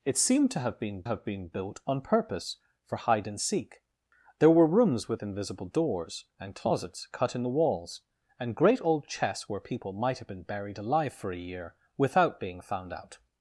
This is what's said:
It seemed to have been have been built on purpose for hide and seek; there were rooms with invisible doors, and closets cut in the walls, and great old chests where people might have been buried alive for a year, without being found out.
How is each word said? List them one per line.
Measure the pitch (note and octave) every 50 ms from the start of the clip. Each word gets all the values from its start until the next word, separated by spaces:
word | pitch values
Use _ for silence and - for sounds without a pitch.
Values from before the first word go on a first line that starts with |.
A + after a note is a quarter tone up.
| _
It | C#3 B2+
seemed | - - - B3+ D4 C#4+ B3
to | - D#3+
have | B2+ A#2+ - _
been | A#2 G#2 G2+ F#2+ F2
have | A#2+ A2 - _
been | A2+ G2+ G2 F2+ E2+
built | - G2+ F#2 G2 - - _
on | - C3+ C3+
purpose | C3 - G#3+ A3+ - - G2 E2+ - - - _ _ _ _ _ _
for | _ A#2
hide | G#2+ - A#2+ A2+ G#2+ G2
and | G#2+ G#2 G2+
seek; | - - G#3+ F#3+ A2 _ - _ _ _ _ _ _ _ _ _ _ _ _ _
there | D3+ D#3+
were | E3 E3 E3
rooms | D3+ E3 A3+ B3 F#3 B2+ G#2+ - -
with | A2+ -
invisible | - G#2 F#2+ G2+ G2 - G2 - G2
doors, | F#2 - D#3 E3 D3 G2+ F2 D#2+ D#2+ - - - _ _ _
and | F#2+ G2 F#2+
closets | - - A2+ D#3 B2+ F#2+ F2 - - - _
cut | - - C3 A#2+ -
in | B2+ A#2+
the | B2
walls, | B2+ D3+ E3 C#3+ G#2 E2+ F2 - - - _ _ _ _ _ _ _ _
and | B2 A#2+ A2
great | - D3+ G3+ B3+ B3+
old | - E3 D#3+ D3+ -
chests | - - - - G#2 G2 - - -
where | G#2+ F#2+
people | - - C3 A#2 - G2
might | F#2+ G2+ A#2+ C3 B2+ -
have | -
been | - G2+ F#2 F2
buried | - G#2 G2+ G2+ G2+ G2+ G#2+
alive | G#2 A2+ D3 D#3+ D#3 B2 -
for | - - G2 F2+
a |
year, | F2 F2+ F2+ F2+ F#2 F2 E2 _ _ _ _ _
without | - C#3 C3 - F#3 F3 D3+ - -
being | A2 F#2+ F2 F2+
found | - - G#2 F#2 F#2 F2+ E2+
out. | D#2+ - _ - _ _ _ _ _